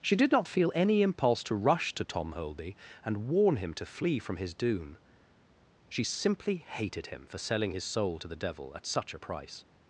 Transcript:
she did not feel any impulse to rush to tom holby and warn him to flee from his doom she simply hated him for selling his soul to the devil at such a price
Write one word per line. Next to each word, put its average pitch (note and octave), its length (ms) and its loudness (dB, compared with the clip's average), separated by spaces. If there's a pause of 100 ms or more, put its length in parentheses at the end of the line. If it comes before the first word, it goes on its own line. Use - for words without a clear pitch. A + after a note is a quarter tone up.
she - 140 4
did C4 160 4
not A#3+ 160 4
feel F3 260 4
any G3+ 300 6
impulse C3+ 400 4
to A2+ 120 0
rush C3+ 380 2
to - 100 -4
tom E2 280 -2
holby D#2+ 440 -6 (300)
and G#2+ 240 -2
warn F#3 280 4
him F#2 180 -4
to - 100 -6
flee E3+ 320 -2
from F#2+ 200 -4
his F2 180 -4
doom F2 420 -2 (920)
she - 160 -4
simply G3 540 -2
hated G#2+ 520 -6
him C2+ 200 -12
for - 100 -10
selling G#2+ 340 0
his F2+ 120 -6
soul F#2+ 360 -2
to - 80 -10
the D#2+ 80 -8
devil D2+ 400 -6
at - 100 -12
such - 260 -2
a D#2 60 -12
price D#2 480 -10 (260)